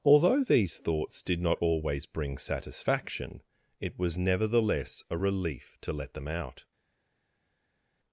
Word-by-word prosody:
Although 165 - +7
these 105 - +3
thoughts 80 -2 -2
did 90 -2 0
not 85 -1 +2
always 80 -4 0
bring 70 -4 -4
satisfaction, - - -3 0.4
it - - -5
was 90 -2 0
nevertheless 105 +5 +2
a 85 - 0
relief 90 -5 -2
to - - -4
let - - -6
them 70 - -7
out. 85 +2 -5
85 Hz, 125 wpm, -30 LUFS, 80-105 Hz, 0.4 s, Although